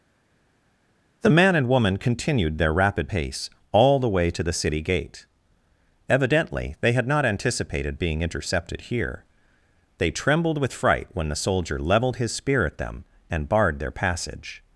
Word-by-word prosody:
The - - +5
man 185 +4 +7
and 140 -7 +2
woman 115 -7 +3
continued 115 - -1
their 80 -1 +2
rapid 100 +1 +1
pace 65 -1 -5 0.2
all 140 +1 +7
the 125 -2 0
way 90 -4 +1
to 85 - -4
the 85 - -3
city 80 -2 -1
gate. 90 -2 -4 0.9
Evidently, 65 +5 +1
they 115 - +4
had 125 -1 0
not 150 -1 +2
anticipated 95 - -2
being 80 -3 -3
intercepted 85 - -4
here. - - -5 0.7
They - - 0
trembled 160 +2 +1
with 130 -4 -2
fright - - +1
when 75 -2 -4
the - - -4
soldier 90 -7 -2
leveled 115 - +1
his 115 -3 -3
spear 130 +3 +1
at - - -9
them, - - -9 0.3
and 75 -4 -4
barred 100 -9 +2
their 75 - -6
passage. 90 -4 -5
100 Hz, 160 wpm, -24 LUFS, 80-125 Hz, 0.9 s, man